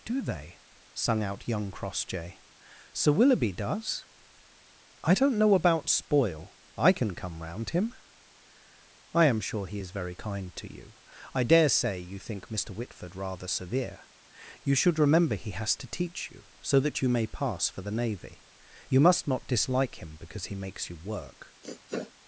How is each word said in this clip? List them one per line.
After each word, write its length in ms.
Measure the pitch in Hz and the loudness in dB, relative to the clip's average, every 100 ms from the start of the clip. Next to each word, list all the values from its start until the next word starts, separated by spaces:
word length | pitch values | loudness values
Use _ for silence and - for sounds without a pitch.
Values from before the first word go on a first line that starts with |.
"Do 160 | - 262 | -2 -2
they?" 380 | 165 85 78 - - - - | -2 -6 -8 -18 -20 -20 -16
sung 300 | - - 110 | -4 0 2
out 260 | 101 101 - | 0 -4 -2
young 220 | 107 101 | -2 -2
Crossjay. 720 | - 98 - - 90 82 - - - - - - | -4 -6 -6 -6 -6 -8 -14 -20 -20 -20 -20 -12
"Sir 180 | - 151 | 0 2
Willoughby 400 | 147 269 214 113 | 6 6 6 2
does?" 540 | 87 104 196 - - - - - - _ - - - - - | 0 -2 -2 -4 -8 -10 -20 -20 -20 _ -20 -20 -20 -20 -4
"I 120 | - | 0
don't 240 | 185 285 214 | 4 4 4
know 160 | 214 | 4
about 340 | 190 175 165 - | 6 4 2 0
spoil. 680 | - - 147 110 78 90 - - - | -4 2 2 2 -2 -10 -18 -16 2
I 160 | 135 | 2
can 220 | 190 110 | 4 -2
come 280 | 87 92 82 | -2 -8 -8
round 280 | 82 90 113 | -8 -6 -2
him." 240 | 170 220 - - - _ _ - - - - - _ _ | -2 -2 -6 -20 -20 _ _ -20 -20 -20 -20 -20 _ _
"I 140 | 170 156 | 4 4
am 140 | 110 | 4
sure 260 | - 110 92 | -2 -4 -4
he 120 | 104 | -6
is 140 | 90 | -6
very 240 | 95 90 | -6 -6
kind 400 | 87 110 98 92 - | -6 -6 -6 -8 -10
to 140 | - | -12
you. 260 | - - - - - - | -14 -16 -20 -20 -20 -6
I 100 | 131 | -2
dare 260 | 120 165 151 | 4 6 6
say 300 | - 113 95 | 2 0 -2
you 200 | 90 98 | -6 -8
think 320 | - 101 - | -6 -8 -6
Mister 220 | 107 - | -6 -6
Whitford 420 | 98 123 - 90 | -8 -8 -10 -12
rather 320 | 92 95 92 92 | -8 -8 -8 -8
severe. 640 | - 90 123 104 87 - - - - - - | -8 -4 -4 -4 -8 -20 -20 -20 -20 -20 -8
You 120 | - | 0
should 240 | 135 180 156 | 2 2 4
remember 360 | 147 160 160 | 6 6 4
he 160 | 104 110 | 0 -2
has 240 | 95 110 - | -4 -4 -4
to 100 | 127 | -6
teach 420 | - 82 - - | -4 -4 -4 -12
you, 140 | - - - | -14 -20 -12
so 180 | - 135 | 2 2
that 200 | 143 - | 2 0
you 80 | 127 | 2
may 160 | 120 | 2
pass 440 | 110 - 135 90 - | 0 -2 -2 -2 -4
for 120 | - | -4
the 100 | 95 | -4
navy. 520 | 110 120 98 - - - - - - - | -2 -2 -4 -8 -18 -20 -20 -20 -20 2
You 120 | 127 | 6
must 280 | 160 180 - | 6 4 0
not 180 | 127 - | -4 0
dislike 560 | 120 - 127 135 - | -2 2 0 0 -4
him 140 | 82 78 | -12 -12
because 300 | 85 - - | -10 -10 -6
he 100 | 98 | -6
makes 340 | 98 - - | -8 -8 -10
you 60 | 82 | -8
work. 540 | 90 101 69 - - - - - - - - _ | -6 -6 -8 -16 -20 -16 -16 -16 -8 -8 -8 _